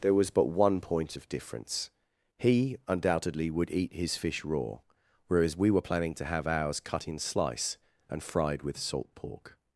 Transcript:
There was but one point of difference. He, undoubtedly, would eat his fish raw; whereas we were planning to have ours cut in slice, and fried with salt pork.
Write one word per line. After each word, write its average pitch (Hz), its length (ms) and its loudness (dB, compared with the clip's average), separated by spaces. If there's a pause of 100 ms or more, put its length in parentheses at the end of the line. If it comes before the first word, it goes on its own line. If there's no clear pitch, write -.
There 98 120 4
was 98 160 4
but 92 160 4
one 95 360 4
point 82 360 -2
of - 140 -14
difference. - 600 -8 (460)
He, 123 400 2 (100)
undoubtedly, 82 640 0
would 82 180 0
eat 90 240 -2
his 85 220 -4
fish - 300 -4
raw; 64 340 -4 (480)
whereas 82 300 4
we 101 120 6
were 98 120 6
planning 85 360 -2
to 71 100 -8
have 78 220 -2
ours 78 320 0
cut - 280 -4
in 78 120 -8
slice, - 580 -2 (320)
and 78 140 -6
fried 73 380 0
with 71 160 -4
salt - 380 -6
pork. - 420 -14 (180)